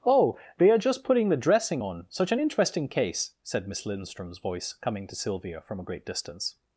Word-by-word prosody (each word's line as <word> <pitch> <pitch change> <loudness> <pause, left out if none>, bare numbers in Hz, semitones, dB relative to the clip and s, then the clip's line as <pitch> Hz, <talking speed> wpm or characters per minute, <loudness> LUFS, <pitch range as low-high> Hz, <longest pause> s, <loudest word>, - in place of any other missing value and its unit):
"Oh, 255 +1 +5 0.2
they 185 +4 +9
are 225 - +6
just 260 +4 0
putting 240 -6 +4
the 160 - +4
dressing 220 - +3
on 90 -3 -7
such 185 - -1
an 235 - +3
interesting 205 - +1
case!" - - -1
said 100 - -4
Miss 100 - -6
Lindström's 95 -3 -8
voice 90 -1 -5
coming 100 -6 -5
to - - -12
Sylvia 95 -5 -5
from 105 -4 -8
a - - -10
great - - -9
distance. - - -5
110 Hz, 205 wpm, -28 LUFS, -, 0.2 s, they